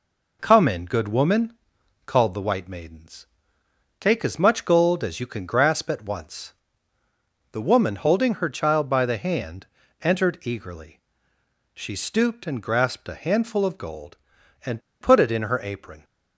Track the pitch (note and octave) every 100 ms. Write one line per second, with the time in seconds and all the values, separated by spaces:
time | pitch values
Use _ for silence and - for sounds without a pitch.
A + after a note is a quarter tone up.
0 | _ _ _ _ - A3 D3 F2 F2+ A#2+
1 | G#2 A2+ D3+ A3 A3+ _ _ _ _ _
2 | - C3 A2 G2 G2+ G2 F#2 F2+ E2 D#2+
3 | D#2+ - - _ _ _ _ _ _ _
4 | F#3+ A3+ B2 - F#3 A#3 - E3+ E3+ F3
5 | A2 - B2 A2 F2+ A#2 D3 D#3 - D3+
6 | G#2+ F#2+ D#2 - - _ _ _ _ _
7 | _ _ _ _ _ A2 A#2+ B3 D3+ G2+
8 | D3+ F#3+ B3+ F#3+ D#3 - D3+ D#3 C#3 C3
9 | B2 A2 F3 D#3+ E2 F2+ - _ _ _
10 | D#3 F3+ F#3 - B2 A#2+ F#2 E2+ D2+ _
11 | _ _ _ _ _ _ _ - - G2
12 | - A3 A#3+ A#3 E3+ B2+ G#2 A2+ B2+ -
13 | - D#2+ D#3+ G#3+ A3+ G#3 G3 - E2 D#2
14 | D2+ - _ _ _ _ - A#2 _ _
15 | - B3+ B2 A2+ G#2+ B2 G2+ G2+ - D#2
16 | _ _ _